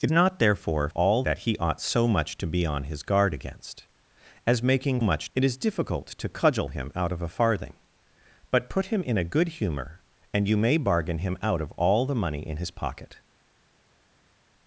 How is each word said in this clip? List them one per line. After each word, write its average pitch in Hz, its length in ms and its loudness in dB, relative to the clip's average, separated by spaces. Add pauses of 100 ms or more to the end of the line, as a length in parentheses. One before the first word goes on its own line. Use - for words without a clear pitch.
It 147 100 2
not, 180 300 4
therefore, 82 500 2
all 101 320 2
that 78 180 0
he 110 200 -2
ought 82 200 0
so 117 280 0
much 90 320 0
to 92 80 -2
be 85 180 0
on 71 200 -2
his 73 180 -6
guard 98 320 2
against, - 500 -14 (640)
as 120 160 2
making 131 380 2
much. 87 340 0
It 131 100 2
is 127 120 0
difficult - 520 -2
to - 200 -8
cudgel 117 400 0
him 67 260 -6
out 87 180 0
of 87 100 -4
a 85 60 -4
farthing; 110 460 -2 (760)
but 127 200 0
put 190 160 -2
him 214 160 -2
in 117 140 0
a 87 80 2
good 165 240 0
humor, 73 540 -4 (300)
and 101 140 0
you 104 120 4
may 120 180 2
bargain 85 420 0
him 90 240 -2
out 95 200 0
of 76 120 -4
all 104 320 2
the 135 100 -4
money 78 320 -2
in 76 100 -6
his 87 140 -6
pocket. - 480 -10 (1500)